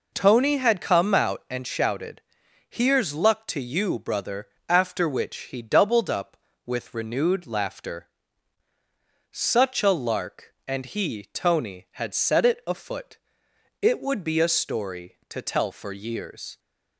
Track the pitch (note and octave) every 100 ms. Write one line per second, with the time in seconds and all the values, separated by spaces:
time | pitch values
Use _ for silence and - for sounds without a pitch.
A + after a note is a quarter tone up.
0 | _ - G3 A3+ C#4 C#4+ B3+ G3 - F3
1 | G3 F#3+ A2 G2+ _ B2+ B2+ - B2 G2
2 | F#2 G2 _ _ _ _ _ - B3 C4+
3 | F3 D3 G#3 G#3 - D3 B2 C#3+ G#3 A#2+
4 | - G#2 G2 G2+ - _ - F3 F#3 -
5 | E3 B2+ G#2 - - B2+ A2+ D3 G3 A#3
6 | E3+ G#2 - _ _ _ - B2 - A#2
7 | A2 B2 E3 F#3 D#3 G#2+ G2 - F#2+ E2+
8 | _ _ _ _ _ _ _ _ _ _
9 | _ _ _ - - A#3 B3+ - G3+ F3
10 | A#2+ G#2+ F2+ - - _ - C3+ B2 G#3
11 | F3+ G#2+ G2+ - F3+ E3 A2+ F2+ _ -
12 | A2+ - - D#3 A3+ - - F3+ - G#2
13 | - - _ _ _ _ _ _ G#3+ B3
14 | C4+ B3+ D#3 D#3+ E3+ - - A#2+ G2+ F2+
15 | F2 _ _ C3 - D3+ G#2+ - G#2 G2
16 | A2 A2+ - - - - _ _ _